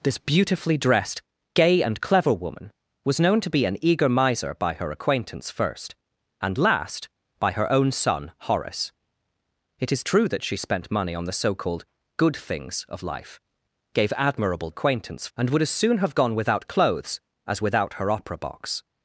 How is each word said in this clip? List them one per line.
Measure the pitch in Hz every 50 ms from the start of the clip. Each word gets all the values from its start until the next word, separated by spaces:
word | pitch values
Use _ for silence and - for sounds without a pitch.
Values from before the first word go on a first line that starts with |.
| -
This | 139 127
beautifully | - _ - 143 180 202 - 190 - - 165 160
dressed, | 143 - 127 123 104 95 - - - _ _ _ _ _ _ _
gay | - 160 170 180 180
and | - 110 107 -
clever | - - 196 185 - 147 113
woman | 85 87 80 - - - 104 _ _ _ _ _ _ _
was | 135 139 -
known | 165 180 208 226
to | - 170
be | 151 147 117
an | 92 98 -
eager | - 170 170 - 160 131
miser | 123 127 131 131 120 - - 71 73
by | _ 92 85 82
her | - 90 76
acquaintance | 73 _ - - 139 123 107 - - - - -
first, | - - 110 82 - - - - - _ _ _ _ _ _ _ _ _
and | - 95 92
last | 110 165 220 175 87 78 - - - - - _ _ _ _ _ _
by | - 98
her | 90 110 104 -
own | 131 135 135 135
son | 127 - - 120 87 71 73 76 _ _
Horace. | - - 110 85 - - - - - - _ _ _ _ _ _ _ _ _ _ _ _ _ _ _ _ _ _
It | 131 -
is | 139 127 -
true | - - 208 233 -
that | 104 - -
she | - 104
spent | 95 - _ 104 92 87 -
money | 104 104 95 87 85
on | 85 87
the | 87
so | 92 - - 110 98
called" | - - 90 85 85 - _ _ _ _ _ _
good | - 160 160 -
things" | - - - 92 76 67 65 - - - _
of | - 92 92
life, | 85 73 60 - - - - _ _ _ _ _ _ _ _ _ _ _
gave | 120 107 104 -
admirable | 127 139 143 - - 107 95 87 82 85 80
acquaintance, | - - - 143 131 113 - - 85 - - - _
and | - 123 123
would | 139 156
as | 156 -
soon | - - 214 226 240 196
have | 190 170 -
gone | 151 131 120 110
without | 107 107 - 107 95 - -
clothes | - 196 175 127 90 73 - - - - _ _ _ _ _
as | - 101 -
without | 107 104 101 110 101 - -
her | - 98 101
opera | 107 104 - - 85 80
box. | - 67 - - - - - - _ _ _ _